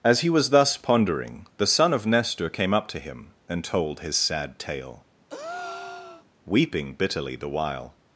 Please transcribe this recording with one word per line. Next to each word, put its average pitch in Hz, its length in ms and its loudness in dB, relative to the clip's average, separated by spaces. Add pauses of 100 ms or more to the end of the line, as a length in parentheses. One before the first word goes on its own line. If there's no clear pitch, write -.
As 120 180 6
he 170 100 2
was 147 180 4
thus 139 280 6
pondering, 82 680 0 (120)
the 104 100 2
son 165 260 4
of 107 140 -2
Nestor 113 420 2
came 95 240 0
up 104 140 2
to 87 120 -10
him 67 320 -14 (160)
and 87 160 -4
told 76 360 -2
his 78 180 -4
sad 73 400 -4
tale, 65 480 -10 (1400)
weeping 85 480 0
bitterly 69 420 -4
the 71 140 -8
while. 69 460 -4 (200)